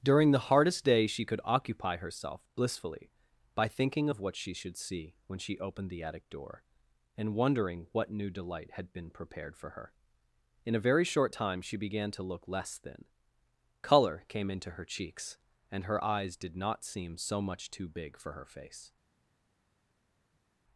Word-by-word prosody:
During 145 +1 +9
the 130 -3 +4
hardest 150 +6 +7
day 110 -2 +8
she 110 +2 -1
could - - -2
occupy - - +1
herself - - -9
blissfully 125 0 -3 0.4
by 110 - +3
thinking 135 +6 +1
of 145 -8 0
what 95 -2 -3
she 95 - -5
should 90 -1 -8
see 85 -4 -7
when 95 -1 -8
she 100 +1 -5
opened 95 0 -6
the 85 -2 -8
attic 80 0 -9
door, - - -12 0.5
and 105 0 -2
wondering 105 -9 +2
what 115 +3 0
new 105 -2 -4
delight 90 -3 -8
had 90 0 -10
been 85 -2 -11
prepared - - -11
for - - -11
her. - - -14 0.7
In 115 - +1
a 115 - -2
very 150 +7 +7
short 145 -6 +3
time 95 -4 -2
she 110 +4 -5
began 105 0 -2
to 100 - -7
look 90 -2 -7
less 95 +1 -5
thin. - - -16 0.7
Color - - +6
came 100 -2 -3
into 95 -2 -7
her - - -10
cheeks, - - -7 0.3
and 95 -1 -5
her 105 +1 0
eyes 100 -4 0
did 90 -1 -10
not 105 +4 -2
seem 85 -5 -7
so 100 +3 -1
much 95 -1 -5
too 95 - -8
big 80 -3 -10
for - - -10
her - - -12
face. - - -15
100 Hz, 175 wpm, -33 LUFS, 90-115 Hz, 0.7 s, During